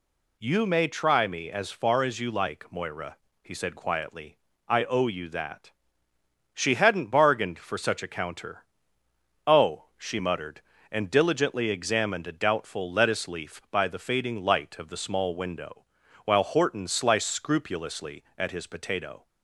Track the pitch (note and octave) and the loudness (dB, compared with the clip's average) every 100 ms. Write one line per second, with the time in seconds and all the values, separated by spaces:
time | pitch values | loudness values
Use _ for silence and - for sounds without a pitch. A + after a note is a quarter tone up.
0 | _ _ _ _ A2+ F#3+ A3 E3+ E3 - | _ _ _ _ 0 2 4 2 2 0
1 | D#3 C#3 G#2+ E2+ E2 G2+ F#2+ - A#2 B2 | 4 4 2 -2 -6 -6 -8 -2 2 2
2 | C3 A2 A#2+ G#2+ F#2 D#2 - F2 E2+ D2+ | 2 -2 -4 -2 -4 -4 -12 -8 -8 -8
3 | C#2+ - _ _ - F2 F2+ - - E2 | -12 -14 _ _ -16 -8 -8 -6 -4 -4
4 | D#2 E2 D2+ _ _ _ - A#2 A2+ B2+ | -6 -12 -16 _ _ _ -2 0 2 0
5 | B2+ F2+ E2+ E2 D2 F#2 - _ _ _ | 0 -2 -8 -6 -8 -10 -20 _ _ _
6 | _ _ _ _ _ - C#3+ A#2 G#3 G3 | _ _ _ _ _ -4 -2 4 4 4
7 | A2 C3 D3+ B2 F#2+ E2 - G2 - G2 | 0 4 4 4 -2 -6 -8 -4 -2 -4
8 | F#2 - F2+ E2+ D#2+ E2+ _ _ _ _ | -6 -6 -6 -6 -14 -16 _ _ _ _
9 | _ _ _ _ - D#3 G2+ D2+ _ _ | _ _ _ _ 6 6 6 0 _ _
10 | - A2 F2+ E2+ D2+ - _ _ _ G#2+ | -6 -2 0 0 -4 -16 _ _ _ -6
11 | G2 C3+ E3+ C#3 C#3+ B2 A2+ G2 F#2 A2 | 2 4 4 2 0 0 -2 -2 0 0
12 | G#2+ F2+ F2 E2 G#2 A2 - G#2+ F2+ F#2 | 0 -4 -8 0 2 2 -2 -6 -2 4
13 | A2+ G#2+ - E2+ D2+ - _ G2+ F#2+ F2+ | 4 4 -4 -8 -10 -16 _ 0 0 -4
14 | - B2+ B2 A2+ F#2 F#2 C#2+ - E2 F2 | -4 -4 -2 -2 2 2 0 -14 -12 -10
15 | - G2 F#2 E2+ F2+ D#2+ D2 - _ _ | -4 -2 -2 -2 -6 -6 -12 -16 _ _
16 | _ - - G2+ F#2+ D3+ E3+ G#2+ F2+ - | _ -10 4 4 6 4 2 0 -4 0
17 | A#2+ G#2+ - - - D3+ - F2+ D#2+ - | 4 2 2 -6 -2 -2 -2 -6 -6 -10
18 | D#2 D2+ _ - F2+ F2+ - - - F#2 | -12 -14 _ -6 -4 -4 -10 -12 -6 -6
19 | D2+ - _ _ | -6 -16 _ _